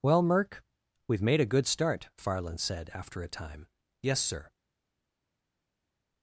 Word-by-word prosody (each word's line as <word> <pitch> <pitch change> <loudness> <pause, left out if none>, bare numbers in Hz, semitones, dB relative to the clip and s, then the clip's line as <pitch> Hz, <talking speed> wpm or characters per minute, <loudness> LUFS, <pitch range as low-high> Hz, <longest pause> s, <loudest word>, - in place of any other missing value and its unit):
"Well, 160 +6 +6
Murk, 185 +4 +2 0.4
we've 110 -4 0
made 150 +9 +5
a - - +4
good 130 +3 +2
start," 155 -8 +1
Farland 90 -4 -4
said, - - -3
after 90 - -10
a 85 - -9
time. 75 -3 -12 0.3
"Yes, 135 +1 +2
sir." - - -1
125 Hz, 135 wpm, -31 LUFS, -, 0.4 s, Well